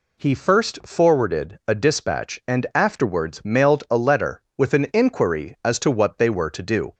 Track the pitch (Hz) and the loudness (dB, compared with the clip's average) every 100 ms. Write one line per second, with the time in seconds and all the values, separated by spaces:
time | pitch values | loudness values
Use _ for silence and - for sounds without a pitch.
0 | _ _ 147 131 - 202 220 - - - | _ _ -2 0 2 2 0 -10 -10 2
1 | 170 147 107 80 73 - - 107 143 - | 4 4 0 -2 -6 -8 -4 0 0 0
2 | - 71 - - - 127 117 151 202 - | -4 -6 -6 -12 -4 -4 -2 -2 -2 -2
3 | 113 87 80 - 104 120 143 147 - 120 | -2 -2 -4 -8 -2 2 4 2 0 0
4 | 123 139 78 - _ - 131 143 139 214 | 2 0 -2 -6 _ -4 0 2 0 0
5 | 254 - 104 80 73 - 113 120 156 110 | 0 2 -2 0 -6 -6 -4 0 -2 2
6 | 101 _ 117 98 78 - 92 110 69 | 0 _ 0 0 -4 -6 -4 -2 -2